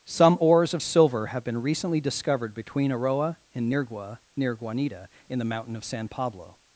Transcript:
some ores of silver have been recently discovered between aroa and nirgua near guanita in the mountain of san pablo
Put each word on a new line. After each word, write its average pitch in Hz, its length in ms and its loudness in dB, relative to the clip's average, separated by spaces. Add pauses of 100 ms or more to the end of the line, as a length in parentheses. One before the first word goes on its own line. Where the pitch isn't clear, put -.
some 170 360 6
ores 165 320 6
of 175 100 -4
silver 123 460 4
have 123 160 -6
been 117 180 -4
recently 156 380 -2
discovered 127 560 -2
between 135 380 -2
aroa 135 440 -2 (160)
and 120 180 -2
nirgua 117 500 -6 (180)
near 127 180 -2
guanita 113 520 -6 (200)
in 127 120 -6
the 117 60 -2
mountain 113 300 -6
of 110 100 -12
san 110 220 -8
pablo 98 500 -8 (180)